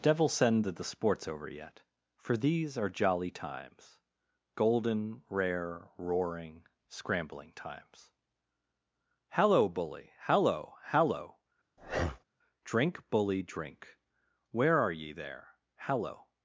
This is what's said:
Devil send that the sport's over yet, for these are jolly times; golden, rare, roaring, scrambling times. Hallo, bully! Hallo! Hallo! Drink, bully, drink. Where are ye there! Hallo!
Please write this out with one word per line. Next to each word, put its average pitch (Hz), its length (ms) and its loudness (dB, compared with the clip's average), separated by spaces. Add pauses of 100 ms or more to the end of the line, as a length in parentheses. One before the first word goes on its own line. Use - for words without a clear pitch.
Devil 156 280 4
send 113 360 4
that 95 140 -2
the 87 80 -10
sport's - 440 0
over 76 220 -8
yet, 76 320 -14 (360)
for - 200 -2
these 147 400 -2
are 107 100 -2
jolly 90 440 0
times; - 680 -12 (560)
golden, 110 720 0
rare, 90 680 -2
roaring, 85 720 -2 (200)
scrambling 78 680 -6
times. - 580 -16 (1200)
Hallo, 175 380 4
bully! 82 440 -6 (100)
Hallo! 135 600 2
Hallo! 92 540 0 (1300)
Drink, 139 440 -2
bully, 101 320 2
drink. - 560 -12 (540)
Where 151 260 4
are 110 140 2
ye 78 220 -8
there! 71 420 -12 (200)
Hallo! - 500 -4 (180)